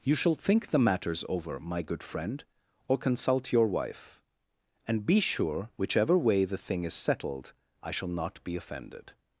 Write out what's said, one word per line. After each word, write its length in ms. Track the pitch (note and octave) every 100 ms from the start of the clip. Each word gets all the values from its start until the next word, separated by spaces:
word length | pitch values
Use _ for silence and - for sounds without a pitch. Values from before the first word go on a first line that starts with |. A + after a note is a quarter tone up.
You 120 | C3
shall 200 | D3 F3
think 340 | D#3 - A3 -
the 100 | D3
matters 440 | A#2 F#2 F2 D#2+ -
over, 300 | F#2 E2 C2+
my 220 | E2 F2
good 200 | E2 E2
friend, 420 | - E2+ E2+ C#3 - _ _ _ -
or 100 | C3
consult 540 | C3 B2 - C3 -
your 160 | A#2+ A2
wife; 540 | F2 A#1+ - - - _ _ _ _ _ _ -
and 180 | A2+
be 140 | G#2 G3+
sure, 500 | - - E2+ D#2 G#2+ -
whichever 400 | G2 A2+ A#2 F3+
way 260 | B2 G2
the 120 | F#2+ F#2+
thing 260 | - F2+
is 100 | E2+
settled, 600 | - - - D2+ C2+ C2 _ _ _
I 80 | E2
shall 160 | E2 F#2
not 340 | F2 E2+ -
be 120 | -
offended." 580 | E2+ - C#2+ A1 - - - _ _